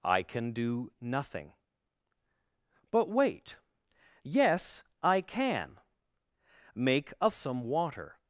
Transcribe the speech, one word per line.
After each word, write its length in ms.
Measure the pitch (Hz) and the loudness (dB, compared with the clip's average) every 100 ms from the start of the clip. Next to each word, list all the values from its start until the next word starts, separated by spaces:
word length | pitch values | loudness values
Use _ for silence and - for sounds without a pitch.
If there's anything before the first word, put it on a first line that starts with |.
"I 200 | 90 92 | 4 2
can 280 | 92 120 117 | 2 -6 -4
do 400 | 117 117 120 123 _ | -2 -2 -2 -6 _
nothing. 540 | 120 131 143 90 76 _ _ _ _ _ _ _ _ _ _ _ _ _ _ | -6 -6 -6 -12 -14 _ _ _ _ _ _ _ _ _ _ _ _ _ _
But 200 | 226 - | 2 4
wait, 480 | 226 269 - - - _ _ _ _ _ _ | 2 2 0 -16 -20 _ _ _ _ _ _
yes, 600 | 139 214 247 170 - - _ _ | -2 4 4 2 -2 -14 _ _
I 200 | 180 190 | 2 2
can! 580 | 185 220 262 139 71 - _ _ _ _ _ _ _ _ - | 0 -2 -2 -2 -6 -14 _ _ _ _ _ _ _ _ -14
Make 380 | 107 127 135 - - | -2 2 2 0 0
a 80 | 220 | 0
some 320 | - 143 127 | 2 -6 -4
water!" 560 | 120 151 170 107 76 - | -2 -2 -2 -6 -16 -16